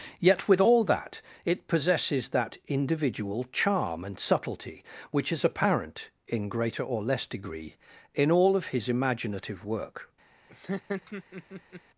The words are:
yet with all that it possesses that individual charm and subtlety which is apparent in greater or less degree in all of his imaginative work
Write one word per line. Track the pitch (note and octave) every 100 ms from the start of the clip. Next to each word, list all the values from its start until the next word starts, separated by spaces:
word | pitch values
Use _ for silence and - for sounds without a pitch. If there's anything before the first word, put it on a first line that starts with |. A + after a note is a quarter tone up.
| - -
yet | F3 F#3 -
with | F#3
all | G#3 A#3+
that | F3+ G#2 - - - -
it | - F3 -
possesses | E3 D3 D#3+ - C#3 B2+
that | C3 A2+ -
individual | - C#3 C#3 D#3+ D3 - G2+ G#2+ B2
charm | - G3+ G3 G2+ E2
and | F#2+ G2
subtlety | - E3 - G2+ - D#2+ - - -
which | C#3+ C3+
is | D#3
apparent | E3 - G3 C#3+ D#2+ - - _ -
in | A#2 G2+
greater | A2+ A#2 -
or | B2+ A#2
less | G#2+ C3 -
degree | F#2+ F#2+ D#2+ D#2 - - - -
in | - D3
all | F3 F#3+
of | F#3+ -
his | B2+ A2
imaginative | B2 C3 A#2+ A2+ G2 - F#2+
work | G#2 A2 - - - _ _ _ _ - - F#3+ _ G3 - G3+ - F#3 - F#3+ _ F3+ _